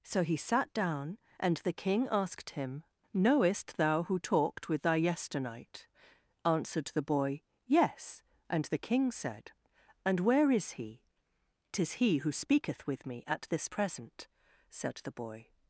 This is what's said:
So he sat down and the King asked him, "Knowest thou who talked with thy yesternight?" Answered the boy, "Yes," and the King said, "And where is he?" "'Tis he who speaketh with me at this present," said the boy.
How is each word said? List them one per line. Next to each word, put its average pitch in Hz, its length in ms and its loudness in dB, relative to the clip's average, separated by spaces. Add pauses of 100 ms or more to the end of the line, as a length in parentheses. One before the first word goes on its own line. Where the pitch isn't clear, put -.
So 185 200 0
he 160 140 2
sat - 360 0
down 165 460 -2 (200)
and 175 180 2
the 170 160 -2
King 208 360 0
asked - 420 -2
him, 135 320 -6 (300)
"Knowest 202 640 2
thou 156 260 2
who 185 160 0
talked - 500 0
with 156 140 0
thy 165 140 2
yesternight?" 143 920 -4 (580)
Answered 160 480 0
the 156 80 2
boy, 143 400 0 (260)
"Yes," - 560 0 (260)
and 156 160 0
the - 120 -2
King 254 340 0
said, 113 400 -8 (540)
"And 190 140 4
where 269 320 4
is 220 220 2
he?" 110 300 -12 (680)
"'Tis - 220 0
he 202 260 2
who 147 120 0
speaketh - 560 0
with - 180 -4
me 123 220 -8
at 151 220 -4
this - 200 -2
present," - 640 -6 (420)
said - 340 -8
the 143 80 -6
boy. 113 380 -10 (200)